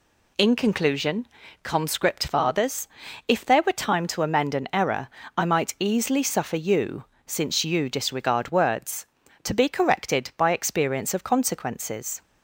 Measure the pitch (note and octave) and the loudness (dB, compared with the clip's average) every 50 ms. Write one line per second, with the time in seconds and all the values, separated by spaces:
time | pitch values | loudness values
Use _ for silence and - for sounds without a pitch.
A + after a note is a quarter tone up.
0 | _ _ _ _ _ _ _ - G3+ A3 B3 - - A3 F#3 - E3+ D3 C#3 C#3 | _ _ _ _ _ _ _ 2 2 4 4 2 2 0 0 2 2 0 2 2
1 | - D3+ E3 A3 B3 _ _ - - - - _ _ - E3+ D#3 D#3 D3+ - - | -2 -2 -2 -2 -6 _ _ -20 -20 -20 -20 _ _ -2 -2 0 0 0 -2 2
2 | - F3 - - - - - - E3 - - G3+ A3+ C4 - - - _ - - | 0 0 0 0 -6 -2 0 2 2 2 2 2 0 0 -2 -6 -10 _ -16 -20
3 | - - - - _ - A#3+ - - - B3+ D4 E4+ G4 F4+ - - - F#3+ E3+ | -18 -18 -18 -10 _ 0 0 0 4 4 4 6 6 2 -2 -2 0 0 0 0
4 | E3+ F3 - - D#3+ D3+ D#3+ D3+ D3 C#3+ C#3+ C#3 C3+ - - G3 F#3+ C#3+ A2 - | 0 -2 -2 -2 0 2 2 2 2 2 -2 -4 -4 -2 0 0 2 2 0 -2
5 | C3+ - - - - - _ - F3 E3+ E3+ E3 D3+ - - _ F#3 G3+ G#3+ A#3 | -4 -10 -16 -20 -20 -6 _ -2 2 2 2 2 0 -2 -4 _ -2 0 2 0
6 | A3+ - C4 C#4+ C4+ - - G3 D#3+ - - E3 D#3 F#3 G3+ D#3 A2+ - - C3 | 0 0 0 0 0 0 0 -2 -2 -2 -4 -4 2 2 2 2 2 0 -4 -10
7 | - _ _ _ _ - - - D#3 C3 - - - D#3+ E3+ E3+ D3 B2+ - C#3 | -12 _ _ _ _ -8 -4 -2 -2 0 0 -2 0 0 0 0 0 0 -2 -4
8 | - - C3+ C3 - B2+ A#2+ A#2+ A#2+ - E3 F#3 E3 B2+ A2+ - - - - - | -4 -4 -4 -2 0 0 0 0 -2 0 0 2 2 2 0 -2 -6 -8 -10 -10
9 | - _ _ _ _ - - _ _ - A3 G#3+ B3+ D4 - - F#4 D#4 - - | -12 _ _ _ _ -20 -20 _ _ -2 2 2 2 2 2 0 2 2 2 0
10 | - - D#3 C3 B2+ - _ - D#3+ E3 F3 - - - _ E3+ D3 C3+ C3+ C3+ | 0 -2 -2 -2 -2 -6 _ 0 2 2 2 0 -4 -4 _ 0 0 0 -2 -4
11 | - - - F#3 _ - B3 C4 B3 - E3 - - B2+ A2+ - - - G#2+ A2 | -4 -4 -6 -6 _ 0 0 0 2 -2 -4 -4 -6 -8 -6 -6 -8 -8 -8 -8
12 | - - - - _ _ _ _ | -8 -10 -10 -10 _ _ _ _